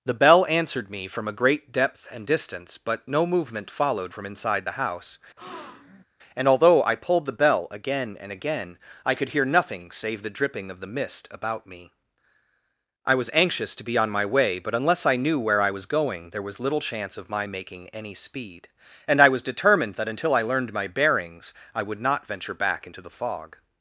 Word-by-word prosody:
The 125 - -2
bell 165 +9 +9
answered 155 -9 -1
me 100 -2 -8
from 110 +2 -7
a 105 -1 -6
great 135 +3 +2
depth - - -1
and - - -13
distance, 90 +1 -3
but 115 0 -5
no 150 +5 +1
movement 145 - -3
followed 95 -11 -2
from 100 -1 -11
inside 100 0 -3
the - - -5
house, - - -5 1.2
and 130 +2 -2
although 150 +6 +7
I - - +2
pulled 175 -2 0
the 135 - -5
bell 150 +2 +3
again 115 +1 -5
and 100 - -13
again 100 - -6 0.3
I - - +3
could - - -4
hear 145 -2 +1
nothing 130 - +1
save 110 +2 -5
the 110 - -6
dripping 100 -4 -4
of 95 0 -14
the - - -10
mist - - -6
about 110 -1 -6
me. 90 -2 -19 1.1
I 130 - +6
was 125 -3 -2
anxious 170 +2 +3
to - - -9
be 120 0 -3
on 110 -2 +3
my 105 0 0
way, 100 -5 +2
but 90 - -7
unless 165 +9 +2
I 130 - +5
knew 145 +4 0
where 105 -3 +3
I 100 - +3
was 100 -1 -6
going 125 - -2
there 100 - -6
was 100 0 -10
little 140 +4 -1
chance 105 -9 -5
of - - -13
my 105 0 -2
making 95 -2 -11
any 110 -2 -11
speed, 100 -4 -10 0.4
and 140 - +6
I 140 - +13
was 130 -2 -1
determined 130 - +3
that 110 +3 -4
until 110 +9 -1
I - - +4
learned 125 0 -2
my 100 -2 -3
bearings 90 - 0 0.2
I - - -1
would 105 +1 -8
not 135 +4 0
venture - - -7
back - - -2
into - - -16
the - - -17
fog. - - -8
115 Hz, 205 wpm, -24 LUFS, 100-140 Hz, 1.2 s, I